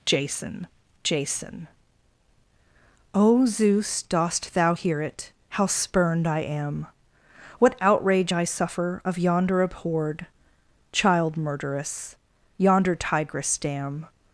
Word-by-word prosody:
Jason 180 +7 -1 0.4
jason. 165 +5 -3 1.5
O 225 +5 +6
Zeus, 210 -2 +1
dost 170 -1 -1
thou 170 -2 +3
hear 170 -3 -2
it, 150 -4 -8 0.2
how 200 - +1
spurned 170 -3 +1
I 155 -1 0
am? 145 - -6 0.7
What 255 +1 +5
outrage 190 -2 +4
I 170 -1 0
suffer 175 +1 -3
of 185 -1 -3
yonder 180 +1 +2
abhorred 160 -2 -3 0.7
Child 170 -5 +3
murderess, 145 -2 -5 0.4
yonder 190 -2 +4
tigress 150 -3 -1
dam? 145 +1 -6
170 Hz, 100 wpm, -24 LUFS, 155-190 Hz, 1.5 s, O